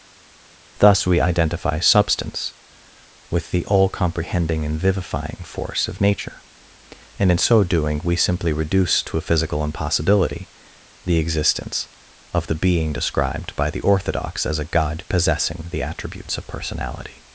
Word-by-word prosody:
Thus 100 -3 +6
we 90 -1 +4
identify 85 -2 0
substance 105 +4 +3 0.8
with 85 -1 -3
the 90 -1 0
all 95 -1 +4
comprehending 85 -3 -2
and 75 +1 -3
vivifying 95 +1 -2
force - - -3
of - - -9
nature, 100 -1 0 0.8
and 95 -2 +4
in 90 - +3
so 110 +3 +5
doing 75 -5 0
we 85 0 +1
simply 90 -2 +1
reduce 80 +4 +2
to - - -4
a - - -1
physical 80 -2 0
impossibility 75 +6 0 0.6
the 85 -2 +2
existence 80 -1 0 0.5
of - - -1
the 80 - -1
Being 80 -2 +1
described 75 +6 -2
by 75 +1 0
the - - -6
orthodox 100 -1 0
as 80 0 -1
a 75 - -3
God 80 0 -1
possessing 80 -1 0
the - - -3
attributes - - -6
of - - -10
personality. - - -8
85 Hz, 140 wpm, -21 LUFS, 80-90 Hz, 0.8 s, Thus